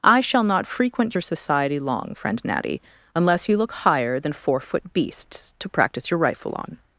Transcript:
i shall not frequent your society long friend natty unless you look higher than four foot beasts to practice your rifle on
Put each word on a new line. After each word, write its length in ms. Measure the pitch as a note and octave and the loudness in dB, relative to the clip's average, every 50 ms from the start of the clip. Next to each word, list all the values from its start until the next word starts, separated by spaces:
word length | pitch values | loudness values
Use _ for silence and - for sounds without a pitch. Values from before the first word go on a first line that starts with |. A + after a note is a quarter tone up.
| - | 6
i 180 | - A3+ B3+ | 6 6 6
shall 220 | C4 - - B3 A3 | 4 2 2 2 2
not 240 | G3+ G3 F#3 - | 2 2 0 0
frequent 480 | - - - B3+ B3 - - A#3 A3+ - | -2 -2 -2 -2 0 2 0 -2 0 -2
your 80 | F3+ | -4
society 580 | - - E3 - - - D3 C#3+ C#3+ C#3 C#3+ C#3+ | -4 -4 -8 -8 -2 0 0 2 2 0 -2 -2
long 340 | C#3 C#3 B2 - - - - | -2 -2 -2 -2 -4 -8 -12
friend 260 | - - F#3+ G#3 A#3 - | -6 -4 -4 -4 -2 -2
natty 380 | - - C2+ - B1+ - - _ - _ _ _ _ _ | -4 -4 -2 -2 -4 -6 -6 _ -16 _ _ _ _ _
unless 340 | E3 F3 F3 F3 F3 - | 2 2 2 2 2 2
you 80 | - G#3 | 0 0
look 140 | G#3 A3 A3 | 0 0 -4
higher 480 | - - - F#3+ D#3 C3+ A#2+ A#2 B2+ C3+ | -6 0 2 2 4 4 2 0 0 -2
than 140 | D3 D3+ D3 | -2 -4 -6
four 260 | - - - C3+ C3+ | -2 0 0 0 0
foot 320 | - - - - - F#3 _ | 0 -2 -4 -4 -4 -2 _
beasts 600 | F#3 C#3 - - - - _ - - - - _ _ | -2 -2 -2 -6 -14 -16 _ -16 -16 -16 -20 _ _
to 100 | - F#3+ | -12 -4
practice 400 | - - A2+ - - - - - | 2 2 2 2 2 -6 -4 -2
your 80 | F3 E3 | 0 2
rifle 340 | E3 B2 - - - - - | 2 0 0 -2 -8 -8 -8
on 240 | - - - - - _ _ _ | -6 -10 -10 -16 -20 _ _ _